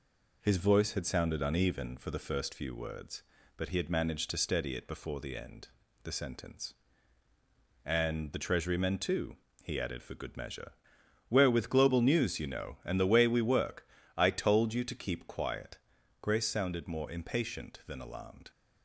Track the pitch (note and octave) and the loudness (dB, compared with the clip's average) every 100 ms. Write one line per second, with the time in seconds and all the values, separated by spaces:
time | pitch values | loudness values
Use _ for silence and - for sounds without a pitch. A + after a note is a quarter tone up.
0 | _ _ _ _ G#2 F#2 F#2+ G2+ G#2 G2+ | _ _ _ _ 0 2 6 6 6 -2
1 | E2+ F2+ E2 D#2 C#2+ E2 F#2 D2 B1 B1+ | 0 0 2 0 2 2 2 0 -6 -6
2 | - D2 - C#2+ - - C2+ A#1 A1+ G#1 | -6 -6 -2 -4 -4 -6 -8 -6 -8 -10
3 | G1+ - _ _ _ - D#2+ F2+ E2+ E2 | -12 -16 _ _ _ -8 -2 -2 2 2
4 | E2 D#2 - E2 - F2 C#2+ B1 - D#2 | 2 -2 -4 -4 0 0 0 -6 -6 -8
5 | D#2 C#2+ C#2 A#1+ A#1 G#1+ - _ _ _ | -6 -6 -6 -8 -10 -16 -20 _ _ _
6 | - - C#2 B1 - - - - _ _ | -10 -6 -8 -8 -14 -12 -14 -14 _ _
7 | _ _ _ _ _ _ _ _ - E2 | _ _ _ _ _ _ _ _ -2 0
8 | D#2+ D#2+ D#2 - - F2 E2+ F2 F#2 G2 | 2 0 -4 -6 0 0 2 0 0 0
9 | - F3+ C2 - _ _ - C#2+ B1 A#1+ | -2 -2 -4 -10 _ _ -6 -4 -4 -8
10 | - - C2 C2 A1+ - - _ _ _ | -12 -12 -10 -8 -10 -10 -14 _ _ _
11 | _ _ _ B2+ C#3 A#2+ G2+ C3 C3+ B2 | _ _ _ 6 6 4 4 4 6 6
12 | A#2+ E3 G#2+ - C#2+ A#1+ G1+ - - F#2 | 4 4 2 -2 -4 -6 -8 -10 -2 2
13 | F#2+ A#2 A#2+ A#2+ A2+ B2+ - - _ - | 6 6 6 4 2 2 0 -6 _ -20
14 | _ - F#2 - G#2+ G#2+ A2+ A#2 A#2+ - | _ 2 2 4 4 4 4 -2 -4 -6
15 | - E2+ - - C#2 A1 G1+ - _ _ | -4 -4 -6 -4 -4 -4 -10 -18 _ _
16 | _ _ - A2 - G#2+ F#2 F2 D#2+ D#2+ | _ _ -2 0 0 -2 -2 -4 -4 -6
17 | C2+ E2+ - A#2+ A2+ - G#1+ - - C2+ | -4 -6 -4 -4 -4 -8 -12 -16 -12 -10
18 | A#1+ A#1 A1 - - _ _ _ | -10 -12 -12 -16 -20 _ _ _